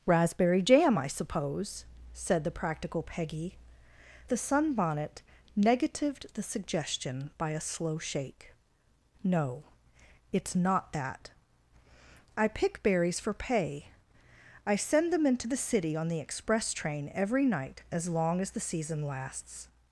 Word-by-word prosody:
"Raspberry 175 +2 +5
jam, 265 - +8
I - - -1
suppose," 140 - -4 0.3
said - - 0
the 175 - 0
practical 170 -1 -4
Peggy, 165 +2 -6 0.7
the 250 - +2
sunbonnet 215 - +1 0.3
negatived 265 +6 +2
the 215 - -4
suggestion 145 -7 -3
by 160 -2 -2
a 155 +1 -4
slow 160 -2 -3
shake. 145 -5 -6 0.7
"No. 150 -7 0 0.7
It's 195 - -1
not 185 +1 +2
that. - - -6 1.1
I 215 - +4
pick 380 - -1
berries 175 -5 +3
for 215 - -2
pay. 200 - -2 0.7
I 205 0 +4
send 310 - +3
them 315 -4 +4
into 245 -3 +2
the 275 +4 -1
city 190 -11 +1
on 160 +1 -2
the 165 -1 -2
express 220 - 0
train 150 -1 -5
every 255 +8 +2
night 135 - -1
as 175 0 -2
long 165 +1 +1
as 195 - -2
the 230 - -6
season 160 -4 -3
lasts. 60 - -8
175 Hz, 135 wpm, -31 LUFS, 155-220 Hz, 1.1 s, jam